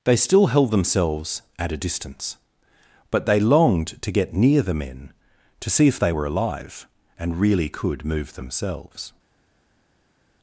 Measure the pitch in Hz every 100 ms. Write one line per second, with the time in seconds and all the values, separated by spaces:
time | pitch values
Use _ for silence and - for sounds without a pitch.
0 | - 123 - 190 180 139 131 104 90 98
1 | 82 78 78 - _ - 85 78 90 -
2 | 71 - - - _ _ _ _ _ _
3 | _ 104 113 104 107 147 160 87 80 -
4 | - 98 90 87 127 147 92 78 67 65
5 | 69 _ _ _ _ _ - - 147 -
6 | 92 80 73 82 110 76 69 - - _
7 | _ - 85 85 104 95 76 - 92 69
8 | 73 78 71 - 64 - 98 76 - -
9 | - _ _ _ _ _ _ _ _ _
10 | _ _ _ _